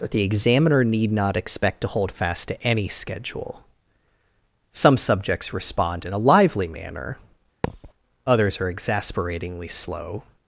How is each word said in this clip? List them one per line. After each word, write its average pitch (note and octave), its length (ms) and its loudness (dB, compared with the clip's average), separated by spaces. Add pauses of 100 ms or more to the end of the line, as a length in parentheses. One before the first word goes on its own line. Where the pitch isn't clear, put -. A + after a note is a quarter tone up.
That - 120 -6
the G#2+ 100 2
examiner B2 600 4
need A2 300 2
not G2 240 0
expect - 460 -2
to G#2+ 60 -2
hold G2+ 220 -2
fast - 380 -2
to - 160 -8
any A2 240 0
schedule. - 760 -6 (1080)
Some C#3+ 240 6
subjects - 560 -2
respond F2 520 -4
in F#2 80 -8
a G2+ 60 -4
lively B2+ 500 4
manner, E2+ 500 -10 (1080)
others A2 340 2
are F#2 80 -2
exasperatingly F2 1000 -4
slow. E2+ 560 -6 (240)